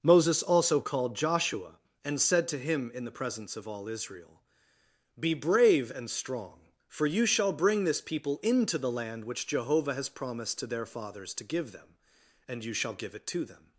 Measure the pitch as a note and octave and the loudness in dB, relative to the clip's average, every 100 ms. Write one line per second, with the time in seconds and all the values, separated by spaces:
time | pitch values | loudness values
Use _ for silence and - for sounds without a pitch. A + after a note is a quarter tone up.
0 | D3+ F3 D#3+ D#3 - F3 E3 D3 - C#3 | 10 8 8 2 4 4 4 2 0 -2
1 | B2 G#2+ D#3 E3 - A2 E2+ - _ _ | -2 -2 0 0 0 -4 -10 -18 _ _
2 | C#3+ D3 - F3 E3+ C#3 C3+ D3+ A#2+ B2 | -6 0 4 4 2 -6 -2 -2 -2 -8
3 | A#2+ - B2+ A2+ G#2 A2 G#2+ G2+ G2+ A2+ | -10 -6 -6 -6 -8 -10 -8 -8 -6 -6
4 | - F#2 D#2+ D#2+ _ _ _ _ _ _ | -8 -10 -16 -20 _ _ _ _ _ _
5 | _ - E3 D3+ C#3+ G#3+ A#3 D#3+ A#2 C3+ | _ -4 -2 0 2 6 8 6 2 -6
6 | A#2 - - B2 F#2+ - - _ _ - | -6 -6 -4 -6 -6 -16 -20 _ _ -2
7 | D3+ F#3 A#3 - G3+ D3 F#3 G#3+ F3+ C#3+ | 0 2 2 2 0 2 2 4 2 0
8 | - D#3 C#3+ C#3+ A3 B3+ A3+ D#3 B2+ A#2+ | -2 -4 -2 -2 2 4 2 0 -2 -2
9 | A2+ A2+ A2 A#2+ - C#3 B2+ D#3 C#3+ C3 | -6 -8 -8 -8 -2 -2 2 2 2 -4
10 | C3+ - C3+ A#2 A2 - A#2 A#2 A2+ A#2+ | -6 -6 -6 -4 -4 -4 -4 -6 -6 -8
11 | G#2 G2+ F#2+ - G#2 E3+ C3+ F2+ D2 E2+ | -10 -10 -10 -10 -4 -4 -4 -12 -20 _
12 | _ _ _ _ - A#2+ A2+ G#2+ B2 G2+ | _ _ _ _ -12 -8 -6 -4 -4 -4
13 | G2+ G#2+ - F3 D3+ - _ | -10 -8 -6 -4 -6 -10 _